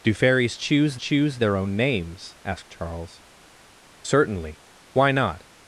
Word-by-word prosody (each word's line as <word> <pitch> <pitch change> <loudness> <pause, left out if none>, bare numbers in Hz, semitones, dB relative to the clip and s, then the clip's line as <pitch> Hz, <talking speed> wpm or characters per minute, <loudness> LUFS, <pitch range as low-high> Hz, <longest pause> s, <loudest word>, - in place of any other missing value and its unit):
"Do 110 - +3
fairies 130 +2 +3
choose 150 -3 +1
choose 145 +1 0
their 105 -4 +2
own 100 +1 -3
names?" 100 -8 -2
asked - - -8
Charles. 85 0 -12 0.8
"Certainly. 80 -7 0 0.3
Why 135 +2 +5
not? 135 -5 -1
115 Hz, 125 wpm, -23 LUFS, 95-135 Hz, 0.8 s, Why